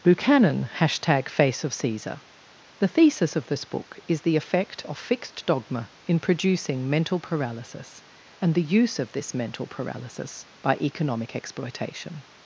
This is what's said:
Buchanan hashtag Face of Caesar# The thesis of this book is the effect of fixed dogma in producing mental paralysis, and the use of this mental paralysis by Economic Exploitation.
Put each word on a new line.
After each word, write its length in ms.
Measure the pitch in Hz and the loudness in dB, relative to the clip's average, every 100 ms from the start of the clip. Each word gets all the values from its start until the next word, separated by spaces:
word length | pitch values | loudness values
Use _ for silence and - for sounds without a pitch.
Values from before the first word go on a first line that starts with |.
Buchanan 640 | 175 175 - 285 190 135 131 - | 6 6 6 6 6 4 -4 0
hashtag 500 | 160 - - 139 - | 0 2 2 2 2
Face 340 | - 139 - | 2 2 2
of 120 | 143 | -6
Caesar# 460 | - 127 110 - - - - - - - - | -2 -4 -4 -8 -12 -14 -20 -20 -20 -20 -2
The 80 | 190 | 0
thesis 480 | - 320 - 165 | 6 6 6 0
of 100 | 160 | 0
this 200 | - 143 | -2 -6
book 340 | - - - - - | -4 -8 -8 -18 -4
is 140 | 160 | 0
the 140 | 170 | 2
effect 480 | 156 - 180 190 - | 0 2 -2 0 -10
of 120 | - 147 | -10 -12
fixed 480 | - 247 - - | -2 -2 -2 -6
dogma 460 | - 139 - 123 110 - - | 0 0 -2 -6 -6 -12 0
in 120 | 165 | 0
producing 680 | - 170 190 185 - 131 131 | 2 0 2 0 -2 -4 0
mental 300 | 147 160 180 | 0 0 -4
paralysis, 800 | - 160 127 117 120 - - - - - - - | -4 -4 -4 -6 -12 -16 -16 -20 -20 -20 -20 -2
and 140 | 175 | 2
the 80 | 160 | 2
use 340 | 147 208 240 - | 2 2 2 0
of 140 | 127 | -4
this 240 | 135 - | -6 -6
mental 320 | 127 113 - 131 | -6 -6 -6 -10
paralysis 800 | - 127 117 120 - - - - - | -6 -8 -8 -10 -10 -12 -12 -20 -4
by 160 | 135 135 | -2 0
Economic 540 | 147 - 147 117 113 | -2 -2 -2 -2 -4
Exploitation. 880 | - - - 127 - 110 - - 156 - - | -8 -10 -10 -10 -8 -8 -8 -12 -14 -16 -20